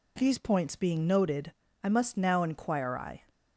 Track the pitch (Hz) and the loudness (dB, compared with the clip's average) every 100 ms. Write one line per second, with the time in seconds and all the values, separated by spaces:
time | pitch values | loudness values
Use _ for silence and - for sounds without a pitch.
0 | _ - 262 254 - 190 170 - 180 160 | _ 0 0 0 2 0 0 -2 0 2
1 | 160 196 180 143 147 _ _ _ 202 226 | 2 4 2 -2 -6 _ _ _ 0 0
2 | 240 - 185 180 170 156 - 147 127 127 | 0 0 2 2 0 -4 -4 -4 -2 -6
3 | - - _ _ _ | -8 -14 _ _ _